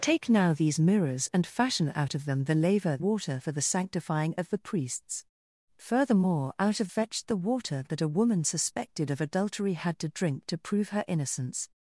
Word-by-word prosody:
Take 310 -3 +2
now 190 -7 +6
these 155 -1 +1
mirrors 160 -7 +3
and 180 -3 +2
fashion 240 - +1
out 145 -1 -1
of 145 -2 -5
them 135 -1 -1
the 155 - +2
laver 170 -1 +3
water 185 -6 -1
for 155 +4 -5
the 145 -1 -4
sanctifying 165 -3 0
of 180 -1 -4
the 210 - -1
priests." 155 - -5 0.5
Furthermore 185 - +2
out 205 +2 +2
of 195 -6 -1
fetched 220 +4 -3
the 230 -3 0
water 180 - -2
that 160 0 -4
a 160 - +2
woman 200 +1 +2
suspected 155 -1 -1
of 140 - -3
adultery 195 +4 -1
had 170 0 -3
to 160 - -4
drink 155 -4 -3
to 175 - -3
prove 205 +3 -2
her 210 +1 -2
innocence. 140 -6 -3
175 Hz, 185 wpm, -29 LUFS, 150-205 Hz, 0.5 s, now